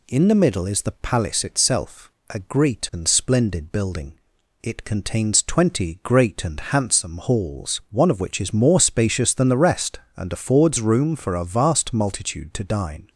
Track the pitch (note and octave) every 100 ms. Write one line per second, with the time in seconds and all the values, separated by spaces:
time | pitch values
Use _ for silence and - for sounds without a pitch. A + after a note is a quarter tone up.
0 | _ B2 F#3+ A3 D#3+ G2 F2+ G2+ - -
1 | - B2 G2 - - - - A#2+ - -
2 | - _ _ G#2+ - C3+ D3+ G#2 - F2
3 | D#2+ - - B2+ A2 F2 D#2 G#2 G2 E2+
4 | C#2+ - _ _ _ _ A#2+ - - G2+
5 | - A2+ G#2+ - - - F3 - E2+ E2+
6 | - B2+ A#2+ - F2 D2+ - C#3+ A#2+ -
7 | F2 E2 - A#2+ E2+ C#2 - - _ G2+
8 | F3 G2+ F2 - G2 G#2+ B2+ F3 - -
9 | A2+ - A#2+ - C3 B2+ F3 - - -
10 | _ - F#2 E2+ - C3 D#3+ A#2+ A2 A#2
11 | D3+ D#3 - F2 F2 A2 D3+ - - A2+
12 | G2+ - - - D2+ - G2 G#2 F2 D2
13 | G2+